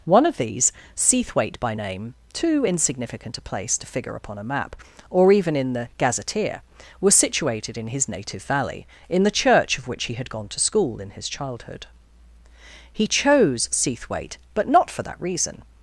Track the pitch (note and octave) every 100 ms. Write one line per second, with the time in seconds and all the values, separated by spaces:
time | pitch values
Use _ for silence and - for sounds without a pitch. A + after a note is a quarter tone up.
0 | - G3+ E4 - A2+ A#2+ - - - -
1 | - B3+ A#3+ - G#2+ - A#2+ A2 G#2 F#2
2 | A2+ - _ - E4+ D4+ A3+ F3 - C3+
3 | A#2 A2 A2+ - - G#2 F#2 - - C3
4 | - - - G2+ A2 C#3 F#2 - - -
5 | - F#3 F#3 G3+ E3+ D3 C3 B2 A#2+ -
6 | C3 A2 - - F#3+ - - - - -
7 | F#3+ - C#4+ - D3 A2+ - A#2 A2+ C3+
8 | C3 G#2 G2+ G2 - C#3 G2+ - - -
9 | - F3+ G3+ - C4+ G3+ - - B2+ -
10 | - A2+ B2 A2 G2+ - - A3 D#3 G#2+
11 | G2 - - - C#3 A#2+ - - - -
12 | _ _ - - - - - - - -
13 | G#3+ - C#4+ C#4+ F3 A#2+ - - D3+ A#2+
14 | - F2+ C#2 - - - G#3 E4 - -
15 | F3+ - F3 F3+ - - - -